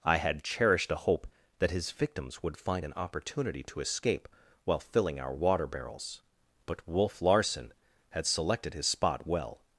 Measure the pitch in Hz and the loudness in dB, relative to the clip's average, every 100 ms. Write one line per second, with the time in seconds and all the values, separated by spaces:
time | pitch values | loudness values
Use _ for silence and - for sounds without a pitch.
0 | - 82 80 76 - - 117 87 - 80 | 2 2 2 -2 -6 2 4 4 2 -2
1 | - 85 - _ _ _ - 87 - - | 0 0 -2 _ _ _ 0 0 -6 -4
2 | 147 - 64 - 82 73 - 92 78 80 | -4 -4 -10 -6 -6 -4 -4 -4 -4 -6
3 | 90 - - - 123 80 - - 67 - | -6 -6 -6 -4 -4 -6 -8 -6 -6 -2
4 | 123 82 - _ _ _ - 82 - 120 | 0 -2 -6 _ _ _ 0 0 2 2
5 | 92 69 65 67 87 92 73 67 62 - | 2 -2 -6 2 4 4 0 -6 -8 -10
6 | - - _ _ _ _ - - - 85 | -12 -14 _ _ _ _ -8 -8 -2 2
7 | 104 - 87 104 101 - - - _ _ | 2 4 6 6 4 -4 -10 -18 _ _
8 | _ 90 78 - 82 113 - 80 - - | _ -4 -2 0 0 0 -2 -4 -2 2
9 | 92 69 - 85 60 - _ | 2 2 -2 -2 -2 -12 _